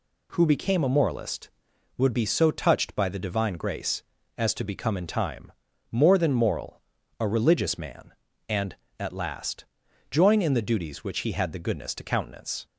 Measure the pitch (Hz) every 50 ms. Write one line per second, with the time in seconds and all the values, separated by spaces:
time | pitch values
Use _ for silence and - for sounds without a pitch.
0 | _ _ _ _ _ _ - - 170 151 147 - - 190 190 175 151 127 131 147
1 | 123 87 71 57 52 - - - - - _ _ _ _ _ _ _ _ _ -
2 | 127 131 110 123 110 - - - 165 156 151 - - 180 156 - - - - -
3 | 98 95 90 95 92 92 90 110 113 104 90 82 - 101 82 65 - - - -
4 | _ _ _ _ _ _ _ - 117 110 - - 110 95 95 - - 120 101 92
5 | 90 87 - 117 101 80 64 53 - - - _ _ _ _ _ _ _ - 117
6 | 143 175 196 180 165 151 135 120 117 107 85 71 55 - - _ _ _ _ _
7 | _ _ _ _ 113 104 104 113 110 147 175 135 101 - - - 80 69 57 -
8 | - - _ _ _ _ _ _ _ - 107 101 101 101 - _ _ _ _ -
9 | 101 - - 92 90 80 69 - - - - - - _ _ _ _ _ _ _
10 | _ _ - 143 180 202 220 214 185 151 139 123 107 98 117 98 85 78 71 -
11 | - 101 90 - - 117 90 104 95 82 78 90 85 117 98 76 - - - -
12 | - - 123 110 76 58 57 - - - - - - _ _